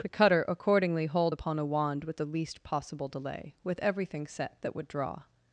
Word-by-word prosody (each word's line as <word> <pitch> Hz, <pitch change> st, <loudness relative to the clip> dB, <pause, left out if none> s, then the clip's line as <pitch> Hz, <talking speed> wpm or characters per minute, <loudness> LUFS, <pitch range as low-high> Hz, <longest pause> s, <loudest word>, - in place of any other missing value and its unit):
The 210 Hz, -, -5 dB
cutter 200 Hz, -6 st, +7 dB
accordingly 180 Hz, -3 st, +3 dB
hauled 165 Hz, 0 st, +2 dB
upon 160 Hz, 0 st, -3 dB
a 150 Hz, -, 0 dB
wand 145 Hz, 0 st, 0 dB
with 160 Hz, 0 st, -7 dB
the 150 Hz, -, -1 dB
least 160 Hz, +1 st, -4 dB
possible 150 Hz, -1 st, -4 dB
delay, 140 Hz, +2 st, -8 dB
with 180 Hz, -1 st, -2 dB
everything 190 Hz, -7 st, -1 dB
set -, -, -7 dB
that -, -, -4 dB
would -, -, -7 dB
draw. -, -, -4 dB
160 Hz, 195 wpm, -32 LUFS, 150-180 Hz, -, cutter